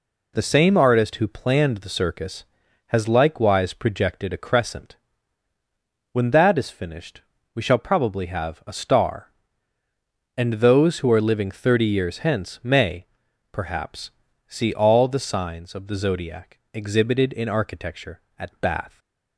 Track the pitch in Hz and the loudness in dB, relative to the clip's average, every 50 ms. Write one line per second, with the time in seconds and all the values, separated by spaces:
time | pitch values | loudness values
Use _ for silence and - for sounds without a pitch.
0 | _ _ _ _ _ _ _ 113 - - - 143 160 185 202 185 139 127 120 113 | _ _ _ _ _ _ _ -4 -2 2 2 4 4 4 4 4 4 4 4 4
1 | 110 - - - 113 104 _ - - 127 131 143 151 139 120 95 98 95 - - | 2 0 -2 -4 -4 -4 _ -6 -2 0 2 2 2 0 -2 -4 -8 -10 -4 -4
2 | 95 85 - - - 95 - - - _ _ _ _ _ _ _ _ _ - 117 | -4 -4 -4 -6 -10 -10 -10 -16 -20 _ _ _ _ _ _ _ _ _ -2 -2
3 | 107 110 113 120 143 156 - - 117 104 98 95 92 92 - _ - 117 98 - | 0 2 4 4 4 2 2 2 2 4 4 4 0 -2 -6 _ -4 -4 0 0
4 | 104 90 - _ 101 92 - - - - - 120 - - - - - _ - _ | -2 -2 -2 _ -8 -8 -8 -10 -4 0 0 0 0 -2 -12 -14 -16 _ -20 _
5 | _ _ _ _ _ _ _ _ _ _ _ _ _ _ _ _ _ _ _ _ | _ _ _ _ _ _ _ _ _ _ _ _ _ _ _ _ _ _ _ _
6 | _ _ _ 123 120 120 127 156 170 202 196 160 - - - _ 98 85 - 80 | _ _ _ -2 0 4 4 6 6 6 4 2 -4 -6 -10 _ -12 -10 -10 -14
7 | - - _ - _ _ _ _ _ _ _ 120 - - 131 117 - - 202 180 | -16 -18 _ -20 _ _ _ _ _ _ _ -8 0 2 0 0 2 -2 0 0
8 | 131 110 95 98 92 85 92 85 80 80 82 _ _ - 98 - - - 135 117 | 0 -2 -4 -6 -8 -6 -6 -6 -6 -6 -8 _ _ -16 -14 -14 -2 0 2 2
9 | 95 64 - - - _ _ _ _ _ _ _ _ _ _ _ _ _ _ _ | 2 0 -4 -10 -16 _ _ _ _ _ _ _ _ _ _ _ _ _ _ _
10 | _ _ _ _ _ _ _ - 123 120 113 107 117 120 127 139 156 170 - - | _ _ _ _ _ _ _ -4 -2 -2 0 4 6 6 6 6 4 2 0 0
11 | - 123 113 110 107 110 113 104 101 95 - - - 127 123 117 117 107 101 98 | 2 2 4 4 4 2 0 0 -2 -6 -8 -2 0 2 2 2 2 0 0 0
12 | 90 87 - - - 160 143 104 87 - - - - 120 139 139 117 85 80 90 | -2 -4 -6 -4 -2 -2 -2 -2 -6 -10 -16 -12 -4 0 2 2 2 0 -4 -10
13 | - _ _ _ _ _ _ _ _ _ - - 95 92 92 78 73 - - - | -16 _ _ _ _ _ _ _ _ _ -10 -10 -8 -6 -8 -8 -8 -10 -14 -18
14 | - - _ _ _ _ _ _ _ _ - - 117 110 - - 107 107 110 120 | -18 -18 _ _ _ _ _ _ _ _ -8 -4 -4 -2 0 2 4 4 6 4
15 | 127 127 135 135 - - - 98 90 85 82 82 85 - - 98 98 101 104 95 | 4 2 -2 -6 -6 -4 -6 -6 -6 -6 -10 -12 -16 -14 -16 -16 -10 -8 -6 -2
16 | 101 98 92 90 87 82 82 87 - _ _ _ _ _ - 113 104 104 101 110 | -2 -2 -2 -2 -6 -10 -12 -16 -18 _ _ _ _ _ -14 -10 -8 0 2 2
17 | 110 117 123 127 131 131 - - 117 110 101 110 104 - - - - 85 - - | 2 2 2 0 0 0 -2 -6 -6 -2 -2 -2 -2 -4 -8 -10 -10 -10 -10 -10
18 | - 95 87 _ _ _ _ _ 95 - _ _ - 92 80 - - - _ _ | -16 -16 -18 _ _ _ _ _ -14 -14 _ _ -2 -2 -2 -4 -8 -12 _ _
19 | _ _ _ _ _ _ _ | _ _ _ _ _ _ _